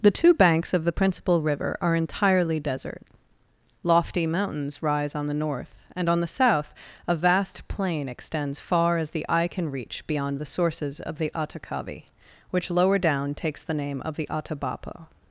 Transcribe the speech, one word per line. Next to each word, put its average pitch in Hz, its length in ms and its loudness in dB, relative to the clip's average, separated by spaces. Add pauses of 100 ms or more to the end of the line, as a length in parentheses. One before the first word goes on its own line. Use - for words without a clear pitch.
The 208 80 10
two 339 220 6
banks 170 400 4
of 165 100 2
the 165 80 2
principal 180 500 2
river 147 380 -2
are 170 140 2
entirely 165 640 2
desert; 139 440 -6 (800)
lofty 170 420 2
mountains 160 560 -2
rise 147 320 0
on 147 140 -2
the 147 60 -2
north, 151 420 -4 (200)
and 175 140 0
on 170 120 2
the 170 120 -4
south 190 400 2 (340)
a 175 80 2
vast 180 520 0
plain 160 420 -2
extends 143 480 -4
far 170 400 2
as 160 140 -2
the 156 180 -4
eye 165 180 2
can 175 220 -2
reach - 380 -8
beyond 143 320 -2
the 147 120 -6
sources 156 500 -2
of 151 180 -8
the 156 160 0
Atacavi, 143 720 -6 (440)
which 180 220 -2
lower 185 260 4
down 143 380 0
takes - 260 -4
the 160 140 -4
name 143 260 -4
of 151 140 -6
the 160 100 -4
Atabapo. 151 800 -6 (240)